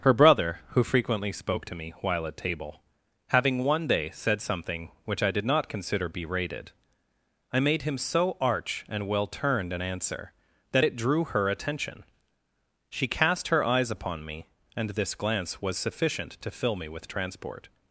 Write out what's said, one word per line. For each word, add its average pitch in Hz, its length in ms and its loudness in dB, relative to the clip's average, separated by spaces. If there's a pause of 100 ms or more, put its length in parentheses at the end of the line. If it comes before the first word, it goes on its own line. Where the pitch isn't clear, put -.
Her 135 120 6
brother, 113 560 8
who 123 140 4
frequently 107 480 2
spoke - 340 -4
to - 100 -8
me 80 260 -8
while 87 240 0
at 78 100 -4
table, 76 460 -6 (460)
having 127 360 4
one 156 220 2
day 87 260 2
said 107 300 0
something 85 480 -4 (160)
which 104 160 -2
I 104 80 4
did 98 160 0
not 143 240 0
consider 92 400 -2
berated, 85 640 -6 (800)
I 131 80 2
made 151 220 0
him 139 160 -2
so 180 420 0
arch 113 480 -2
and 104 220 -4
well 104 180 2
turned 104 460 -2
an 87 80 -4
answer, - 500 -6 (400)
that 135 140 4
it 147 140 0
drew 143 280 0
her 98 240 0
attention; 147 540 -6 (880)
she - 160 -2
cast 170 400 2
her 156 160 4
eyes 123 260 2
upon 87 340 -6
me, 78 220 -10 (300)
and 110 160 -2
this 98 240 -2
glance 104 480 -2
was 95 160 -2
sufficient - 540 -4 (100)
to 104 80 -4
fill 117 240 -2
me 82 140 -6
with 80 180 -10
transport. - 600 -6 (220)